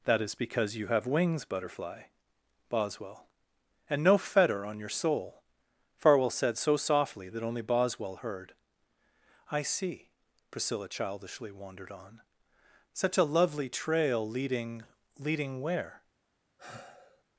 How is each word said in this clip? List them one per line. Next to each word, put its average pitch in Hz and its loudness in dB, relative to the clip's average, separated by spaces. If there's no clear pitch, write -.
"That 113 4
is 104 -4
because 113 -2
you 107 -6
have 110 0
wings, 160 0
Butterfly," 92 -8
Boswell. 104 -4
"And 147 0
no 190 8
fetter 127 4
on 107 -8
your 107 -8
soul," 110 -2
Farwell 135 8
said 117 -2
so 147 2
softly 139 0
that 110 -6
only 117 -4
Boswell 117 0
heard. 95 -8
"I 147 -2
see," - -6
Priscilla 104 -4
childishly 101 -6
wandered 95 -14
on, 98 -16
"such - 0
a 180 6
lovely 147 4
trail 139 2
leading, 117 -4
leading 143 -4
where?" 147 -4